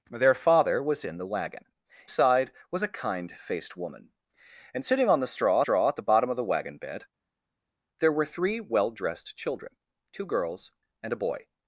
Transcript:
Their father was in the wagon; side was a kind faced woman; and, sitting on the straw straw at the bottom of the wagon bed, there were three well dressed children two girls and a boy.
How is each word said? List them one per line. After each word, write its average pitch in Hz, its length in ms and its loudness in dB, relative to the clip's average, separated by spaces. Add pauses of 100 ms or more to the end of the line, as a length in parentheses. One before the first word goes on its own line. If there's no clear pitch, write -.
Their 127 240 4
father 143 480 4
was 143 240 -2
in 85 120 -6
the 90 100 -6
wagon; 95 380 -6 (440)
side 127 420 4 (180)
was 185 140 -2
a 208 100 -6
kind 90 380 -6
faced - 460 -8
woman; 73 340 -10 (640)
and, 135 100 -6
sitting 262 260 2
on 151 120 4
the 123 120 -2
straw 107 280 2
straw 110 280 2
at - 80 0
the 113 80 -8
bottom 113 260 4
of 123 80 -4
the 123 60 -4
wagon 73 340 -2
bed, 71 280 -12 (920)
there 160 140 2
were 151 120 0
three 196 340 -4
well 113 300 0
dressed 95 480 -8
children - 380 -8 (360)
two 196 140 -10
girls 92 460 -4 (320)
and 113 100 -4
a 113 40 -4
boy. 95 320 -4 (180)